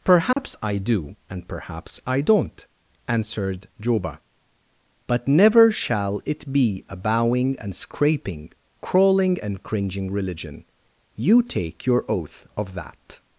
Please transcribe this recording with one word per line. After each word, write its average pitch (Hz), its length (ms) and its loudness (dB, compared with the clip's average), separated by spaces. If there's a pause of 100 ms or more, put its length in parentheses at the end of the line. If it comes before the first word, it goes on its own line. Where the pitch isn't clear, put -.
"Perhaps 185 600 2
I 104 140 -2
do, 98 380 0 (140)
and 92 180 -8
perhaps - 600 -8
I 131 140 0
don't," 156 440 0 (440)
answered 101 580 -2 (140)
Juba; 101 400 -2 (880)
"but 123 240 -2
never 214 420 6
shall 101 540 -2
it 147 260 -6
be 123 380 2
a - 80 -10
bowing 117 640 0
and 101 160 -4
scraping, 110 760 -2 (280)
crawling 190 580 2
and 101 240 -6
cringing 98 480 -4
religion. 92 540 -6 (500)
You 208 280 4
take 90 440 -4
your 123 240 0
oath 87 460 -6
of 95 180 -6
that." - 460 -14 (180)